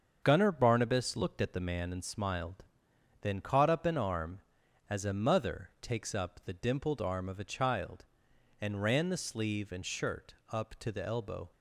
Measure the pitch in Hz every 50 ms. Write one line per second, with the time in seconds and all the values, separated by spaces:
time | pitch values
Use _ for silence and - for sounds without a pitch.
0 | _ _ _ _ _ 139 143 175 208 208 170 135 127 117 117 120 123 113 127 127
1 | 117 - - 117 98 - - - 104 - - 92 90 87 87 87 87 90 90 92
2 | - - - - 104 98 92 87 82 85 95 - - _ _ _ _ _ _ _
3 | _ _ _ _ - 104 98 95 - - - 135 147 156 165 156 - 170 165 147
4 | 107 95 90 82 80 82 95 98 _ _ _ _ _ _ _ _ _ _ 104 101
5 | 101 104 98 101 107 135 180 190 120 90 - 85 95 - _ _ - - 120 107
6 | - - - 101 90 87 _ - _ - 92 90 - 120 131 143 - 151 151 120
7 | 101 92 92 92 92 95 95 98 101 - - - 131 131 123 101 82 - - -
8 | - _ _ _ _ _ _ _ _ _ _ _ 104 104 104 101 101 107 123 147
9 | 170 185 185 - - - - 113 110 107 104 104 104 - - 95 92 - - -
10 | - 120 92 - - - - _ _ - - 110 110 _ - - - 123 101 107
11 | 87 95 113 120 107 104 90 90 87 85 _ _